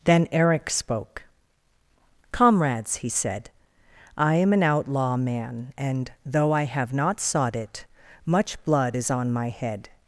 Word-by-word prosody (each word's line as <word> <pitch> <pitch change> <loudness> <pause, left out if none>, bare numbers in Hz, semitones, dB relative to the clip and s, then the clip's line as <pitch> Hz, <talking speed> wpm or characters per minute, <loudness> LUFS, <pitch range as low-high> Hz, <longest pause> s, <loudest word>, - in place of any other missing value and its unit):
Then 170 -1 +6
Eric 165 -1 +3
spoke. - - -3 1.1
"Comrades," 155 - +3
he 120 - -7
said, 115 - -2 0.7
"I 150 +1 +3
am 190 +4 +4
an 200 -3 +4
outlaw 140 -4 +1
man, 120 +1 -5
and, 130 -2 -4
though 150 +2 +2
I 150 -1 +2
have 130 -3 -4
not 175 +9 0
sought 120 -3 0
it, 110 -2 -9 0.4
much 185 +6 0
blood 135 -5 +1
is 125 0 -1
on 125 -2 -1
my 120 0 -2
head. 115 -4 -8
135 Hz, 145 wpm, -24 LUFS, 120-160 Hz, 1.1 s, Then